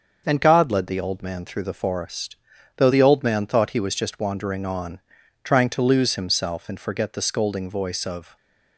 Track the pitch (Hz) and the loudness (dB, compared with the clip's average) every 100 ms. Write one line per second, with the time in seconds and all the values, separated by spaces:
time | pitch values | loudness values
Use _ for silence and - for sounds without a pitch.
0 | _ _ - 147 156 170 151 101 92 95 | _ _ -2 2 6 6 4 0 -2 -4
1 | 92 95 92 92 87 - 95 - 98 90 | -4 -6 -6 -8 -8 -6 -6 -4 -4 -4
2 | 85 - - - _ _ _ - 135 135 | -6 -10 -12 -14 _ _ _ 2 4 6
3 | 135 147 120 107 104 120 107 120 98 - | 6 6 2 0 2 2 2 -2 -4 -4
4 | 110 - 101 98 101 98 95 92 87 87 | -6 -4 -6 -4 -6 -4 -4 -6 -8 -12
5 | _ _ _ _ - 135 123 - 127 135 | _ _ _ _ 2 2 4 0 2 2
6 | 127 - 90 - 87 85 - 95 - 101 | 2 -2 -4 -4 -4 -6 -10 -8 -8 -4
7 | 104 - - 120 107 98 92 101 92 90 | -6 -4 -6 -2 -2 -4 -6 -4 -4 -6
8 | 98 87 85 _ _ _ _ | -6 -8 -12 _ _ _ _